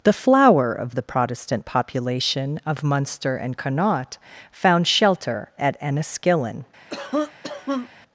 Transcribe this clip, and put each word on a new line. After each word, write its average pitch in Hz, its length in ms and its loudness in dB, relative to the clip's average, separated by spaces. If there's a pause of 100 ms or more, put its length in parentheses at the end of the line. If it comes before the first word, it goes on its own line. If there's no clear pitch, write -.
The 208 100 6
flower 226 600 4
of 120 240 -6
the 123 80 -2
Protestant 123 640 -2
population 127 1000 -2
of 151 200 -4
Munster 139 500 -2
and 123 240 -6
Connaught 143 640 -2 (320)
found 175 360 4
shelter 156 640 0 (100)
at 139 220 0
Enniskillen. 143 880 -2 (1500)